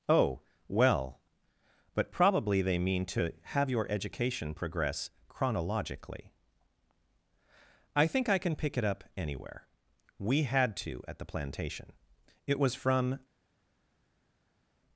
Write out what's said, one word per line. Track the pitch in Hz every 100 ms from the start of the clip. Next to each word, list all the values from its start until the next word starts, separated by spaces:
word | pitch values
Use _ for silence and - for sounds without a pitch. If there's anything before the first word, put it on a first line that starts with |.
| -
"Oh, | 160 80 65 _ _ -
well | 98 131 82 65 - _ _ _ _ _ _ _
but | - -
probably | - 180 185 104 98
they | 92 87
mean | 92 92
to | 92 - 85 -
have | - 143 139
your | 120 107
education | 104 104 - 123 - 76
progress | 76 85 82 73 71 - _ -
chronologically." | - 131 104 85 107 82 69 - - - _ _ _ _ _ _ _ _ _ _ _ _ - - _ _
"I | 143 160
think | 254 240
I | 190
can | 175
pick | 156 147 -
it |
up | 107 98 - -
anywhere. | 80 67 - - _ _ _ _ _ -
We | 98 143
had | 135 135 127 101
to | - 64
at | - -
the |
plantation." | - 85 71 - 78 - - - _ _ _ _ -
It | 139
was | 135
from | - 131 131 127 131 - _ _ _ _ _ _ _ _ _ _ _ _ _ _ _ _